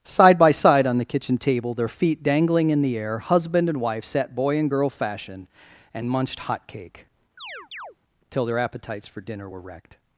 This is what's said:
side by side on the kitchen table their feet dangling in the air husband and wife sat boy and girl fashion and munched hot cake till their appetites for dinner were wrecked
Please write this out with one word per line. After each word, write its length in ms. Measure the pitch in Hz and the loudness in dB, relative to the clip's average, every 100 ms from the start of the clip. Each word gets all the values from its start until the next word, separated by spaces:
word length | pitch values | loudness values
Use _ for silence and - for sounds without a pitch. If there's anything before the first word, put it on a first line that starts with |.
side 340 | - - 185 175 | -4 6 8 8
by 120 | 160 | 6
side 360 | 143 180 143 131 | 6 6 6 4
on 100 | 123 | 0
the 80 | |
kitchen 320 | 117 139 - 127 | 0 -4 -2 0
table 360 | - 123 120 | 0 -2 -2
their 140 | 120 113 | -4 -4
feet 360 | - 170 151 | 0 0 0
dangling 480 | 147 147 165 165 160 | 0 2 2 2 2
in 100 | 147 | 2
the 160 | 139 113 | 0 -2
air 220 | 107 110 | -4 -6
husband 500 | - 175 165 175 170 | 0 0 2 0 0
and 100 | 147 | -2
wife 240 | 113 110 | -4 -4
sat 320 | - 143 127 | -4 -4 -2
boy 220 | 123 139 151 | -2 0 0
and 140 | 151 | 0
girl 200 | 135 139 | 0 -2
fashion 600 | - 113 104 - 95 92 _ - - _ | -2 -6 -6 -12 -16 -18 _ -20 -20 _
and 160 | 117 120 | -8 -2
munched 320 | 131 131 - | -2 -2 -6
hot 260 | - 120 - | -6 -8 -8
cake 400 | 104 85 - _ _ _ - 855 554 392 960 880 - _ _ _ | -16 -16 -20 _ _ _ -20 -16 -16 -16 -18 -18 -20 _ _ _
till 160 | 139 117 | -4 -2
their 120 | 117 | -2
appetites 500 | 120 117 - 107 - | -4 -6 -10 -12 -12
for 120 | - | -14
dinner 300 | 101 104 98 | -12 -12 -12
were 140 | 92 | -14
wrecked 380 | 90 82 _ - _ | -16 -18 _ -20 _